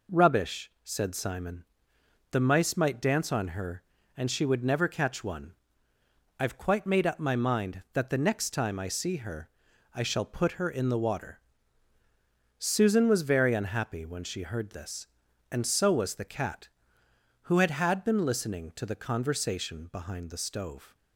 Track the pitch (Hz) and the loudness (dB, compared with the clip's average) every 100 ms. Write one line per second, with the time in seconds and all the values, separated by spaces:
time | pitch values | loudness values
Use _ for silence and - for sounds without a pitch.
0 | - 170 175 123 85 - - _ - - | 0 6 8 6 0 -8 -12 _ -10 -4
1 | 98 90 98 92 87 87 - _ _ _ | -4 -2 -4 -4 -6 -10 -16 _ _ _
2 | _ _ _ 131 127 147 170 - 156 123 | _ _ _ 2 4 4 4 2 0 2
3 | 135 143 160 123 92 90 92 87 _ _ | 0 0 0 -2 -2 -4 -6 -8 _ _
4 | _ - 127 - 143 131 123 147 175 - | _ -6 -4 0 0 2 0 0 0 0
5 | 139 - 104 78 73 - _ _ _ _ | -2 -2 -8 -8 -12 -20 _ _ _ _
6 | _ _ _ - 131 - - 208 190 190 | _ _ _ -4 -4 -2 0 0 2 2
7 | 170 - 151 123 123 120 95 92 - 135 | 2 0 0 2 2 0 -2 -8 -4 -4
8 | 127 135 165 226 - - 110 98 95 - | -2 0 0 0 -4 -2 -2 -2 -4 -4
9 | 175 175 110 78 80 _ _ _ _ - | -4 -6 -6 -10 -12 _ _ _ _ -6
10 | 117 113 104 - 175 - 180 131 127 120 | -2 -2 -4 0 -2 0 -4 0 0 2
11 | 113 98 - - _ _ _ _ _ _ | 2 0 -6 -20 _ _ _ _ _ _
12 | _ _ _ _ _ _ - - 214 220 | _ _ _ _ _ _ -4 4 6 6
13 | 233 202 143 135 127 110 101 117 110 82 | 6 4 4 4 6 4 0 -2 -4 -8
14 | 80 87 87 98 87 117 104 78 73 - | -10 -10 -8 -8 -6 -4 -6 -10 -12 -12
15 | - _ _ _ _ 120 117 - 202 151 | -14 _ _ _ _ -4 -2 2 2 2
16 | 95 - 101 - 123 - - _ _ _ | 0 -4 -10 -6 -6 -6 -20 _ _ _
17 | _ _ _ _ - 175 185 143 175 190 | _ _ _ _ 2 4 4 2 0 0
18 | 226 220 151 120 113 90 80 - 104 107 | 0 2 2 0 -4 -6 -8 -8 -6 -6
19 | - 117 123 143 - 92 - 82 82 92 | -2 -2 -2 -2 -2 -4 -6 -10 -10 -10
20 | 85 90 87 82 - 107 90 69 - _ | -8 -8 -8 -8 -8 -6 -8 -10 -20 _
21 | _ | _